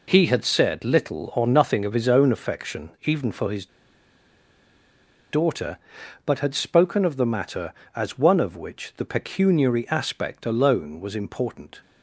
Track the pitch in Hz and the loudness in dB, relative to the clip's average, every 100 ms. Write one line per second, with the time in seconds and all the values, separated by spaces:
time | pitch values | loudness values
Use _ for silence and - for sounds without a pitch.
0 | - 190 147 120 - - 113 78 113 151 | 4 4 6 2 0 0 0 0 0 0
1 | - 78 - - 120 139 - 107 101 117 | 0 -8 -6 -2 4 4 4 0 0 0
2 | 117 127 139 113 - 90 - - 78 _ | 2 4 4 0 -4 -8 -10 -12 -14 _
3 | - 156 131 - 101 101 92 _ _ _ | -4 -2 -4 -4 -4 -4 -10 _ _ _
4 | _ _ _ _ _ _ _ _ _ _ | _ _ _ _ _ _ _ _ _ _
5 | _ _ _ 151 170 - 76 - _ - | _ _ _ 0 0 -2 -8 -10 _ -20
6 | - - - - 143 135 - 165 180 202 | -20 -10 -4 -2 -2 -4 2 4 4 2
7 | 185 131 120 110 - 92 87 - - - | -2 0 0 0 -4 -8 -10 -12 -14 -8
8 | 110 - 151 190 101 87 85 - - - | -8 2 4 4 0 -4 -14 -12 -16 -10
9 | - 120 - - 190 165 131 120 120 156 | -4 -4 -4 0 2 4 4 0 -2 -4
10 | - - - - 117 117 139 110 76 80 | -4 -6 -6 -4 -4 2 4 2 -2 -10
11 | 98 104 101 - 127 - 76 - _ _ | -8 -6 -8 -6 -6 -6 -20 -20 _ _